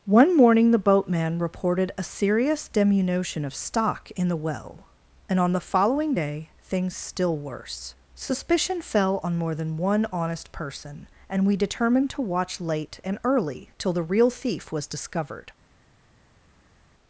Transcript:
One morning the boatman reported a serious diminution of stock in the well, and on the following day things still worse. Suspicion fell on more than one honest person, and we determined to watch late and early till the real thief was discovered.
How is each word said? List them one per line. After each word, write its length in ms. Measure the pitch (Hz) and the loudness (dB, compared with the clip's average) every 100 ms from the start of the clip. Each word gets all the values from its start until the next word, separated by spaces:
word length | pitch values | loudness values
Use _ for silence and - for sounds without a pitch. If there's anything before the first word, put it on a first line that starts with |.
| - | 6
One 280 | 214 320 | 6 8
morning 360 | 339 240 226 233 | 8 8 8 6
the 80 | 233 | 4
boatman 580 | 196 196 - 170 160 170 | 4 4 4 0 0 -2
reported 540 | 170 - 180 180 185 | -4 -2 -2 0 -2
a 80 | - | -4
serious 640 | 180 - 202 220 269 302 - | -10 -2 0 2 2 -2 -2
diminution 800 | 214 202 196 185 180 180 156 | 2 4 4 2 -2 -4 -6
of 80 | 143 | -6
stock 560 | - - 226 220 127 - | -8 -6 -2 -2 -4 -10
in 140 | - 180 | -4 -2
the 60 | |
well, 520 | 165 156 123 - - - _ _ _ - | 0 -4 -6 -10 -18 -20 _ _ _ -2
and 100 | 185 | 2
on 140 | 180 | 2
the 60 | 180 | 0
following 560 | - 185 208 277 311 | 0 2 2 2 0
day 380 | 220 147 151 160 _ _ | -2 -2 -6 -12 _ _
things 260 | 185 185 | -2 -2
still 420 | - - - 180 151 | -6 -10 -2 -2 -2
worse. 600 | 143 117 - - - - _ | -6 -12 -12 -14 -14 -18 _
Suspicion 680 | - - 262 - 339 - 370 | -14 -6 -6 0 0 0 -4
fell 380 | - 208 190 196 | 0 0 2 0
on 120 | 175 170 | -2 -2
more 200 | 165 156 | -2 -4
than 200 | 160 160 | -4 -2
one 300 | 185 208 220 | 0 0 0
honest 400 | 180 165 165 - | -4 -4 -6 -12
person, 560 | - 147 - 147 147 143 - - | -10 -10 -10 -16 -16 -18 -20 -6
and 160 | 190 | 0
we 120 | 196 196 | 2 2
determined 540 | 202 - 233 254 269 | -2 0 2 2 2
to 120 | - | -2
watch 380 | 220 175 180 - | -2 -2 -4 -6
late 400 | 170 156 156 - | -4 -4 -4 -8
and 160 | 190 202 | -8 -2
early 460 | 240 269 151 127 - _ | 2 2 0 -6 -14 _
till 160 | 190 | -2
the 120 | 175 | -2
real 260 | 160 202 240 | 0 4 2
thief 400 | 240 254 175 - | 2 -4 -6 -6
was 160 | 156 - | -8 -6
discovered. 640 | 151 - 170 143 95 - _ _ _ _ _ _ _ _ _ _ _ _ _ _ _ | -10 -8 -6 -6 -12 -16 _ _ _ _ _ _ _ _ _ _ _ _ _ _ _